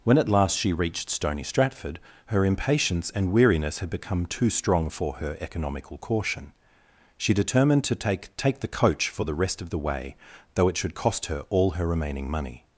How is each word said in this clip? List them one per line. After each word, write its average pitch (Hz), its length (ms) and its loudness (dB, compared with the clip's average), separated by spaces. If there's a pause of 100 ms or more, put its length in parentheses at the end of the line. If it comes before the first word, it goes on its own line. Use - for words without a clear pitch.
When 120 140 6
at 151 120 2
last 101 280 4
she 95 160 0
reached 85 380 -4
Stony 73 320 -2
Stratford, 131 560 -2 (280)
her 98 160 2
impatience 95 680 0
and 95 200 -2
weariness 92 480 4
had 90 120 -8
become 90 360 -4
too 117 240 0
strong 85 400 0
for 76 260 -6
her 78 260 -6
economical 71 560 -8
caution; 101 560 -4 (640)
she - 160 0
determined 131 500 4
to - 120 0
take - 420 -4
take - 240 -2
the - 120 -6
coach - 360 2
for - 160 -4
the 78 100 -2
rest 90 260 -2
of 87 100 -8
the 85 80 -4
way, 71 360 -6 (400)
though 92 140 6
it 90 80 -2
should 85 180 -4
cost - 300 -2
her 73 240 -6
all 95 220 4
her 85 140 -4
remaining 73 460 -2
money. 69 340 -6 (140)